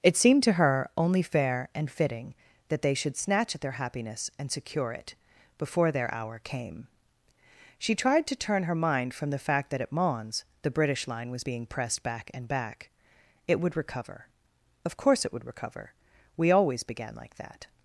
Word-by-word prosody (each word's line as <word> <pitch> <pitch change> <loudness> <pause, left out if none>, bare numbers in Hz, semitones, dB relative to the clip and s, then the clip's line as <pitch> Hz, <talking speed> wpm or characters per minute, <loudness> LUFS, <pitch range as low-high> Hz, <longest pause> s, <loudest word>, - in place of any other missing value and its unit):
It 180 -2 +8
seemed 260 +4 +9
to 230 -3 +7
her 140 -7 +4
only 180 +3 +4
fair 130 -6 +1
and 155 -1 -3
fitting 130 -4 -2 0.4
that 155 -2 -1
they 140 -2 +2
should 140 +1 -2
snatch 200 +2 +1
at 165 - -12
their 135 -3 -5
happiness 120 -4 -5
and 140 -2 -7
secure - - -3
it, - - -11 0.4
before 170 -2 +2
their 125 -5 -1
hour 115 0 -8
came. 120 0 -9 0.9
She 225 - +1
tried 265 +9 +4
to 275 - -1
turn 205 -6 0
her 175 0 -1
mind 135 -7 +1
from 150 -2 -5
the 140 -1 -2
fact 140 0 0
that 135 -2 -3
at - - -6
Mons 135 -10 -1 0.2
the 150 - 0
British 140 -2 +1
line 120 0 -7
was 125 -1 -6
being 120 -2 -5
pressed 115 -1 -3
back 115 -3 -6
and 125 -3 -11
back. 130 -6 -5 0.6
It - - +4
would 175 -1 -1
recover. 160 - -7 0.6
Of - - -5
course 275 -2 +5
it - - -5
would - - -8
recover. - - -11 0.4
We 165 +2 +5
always 140 - +5
began - - -10
like - - -17
that. - - -15
140 Hz, 190 wpm, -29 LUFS, 125-170 Hz, 0.9 s, seemed